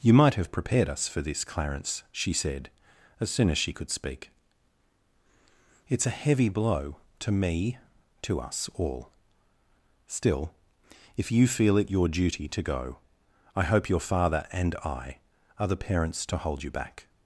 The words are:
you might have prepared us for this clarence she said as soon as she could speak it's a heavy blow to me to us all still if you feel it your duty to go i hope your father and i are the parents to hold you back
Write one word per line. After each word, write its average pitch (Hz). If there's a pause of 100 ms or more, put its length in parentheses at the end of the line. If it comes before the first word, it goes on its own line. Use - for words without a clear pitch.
you 113
might 139
have 90
prepared 101
us -
for -
this 73
clarence - (100)
she -
said 69 (480)
as 113
soon 104
as 76
she -
could -
speak - (1600)
it's 123
a -
heavy 131
blow 90 (220)
to -
me 98 (460)
to 80
us -
all 65 (960)
still 80 (600)
if -
you 120
feel 107
it 101
your 92
duty 82
to 90
go 65 (580)
i 95
hope 101
your 90
father 85
and 90
i 65 (400)
are 104
the 90
parents 82
to 87
hold 76
you 69
back - (200)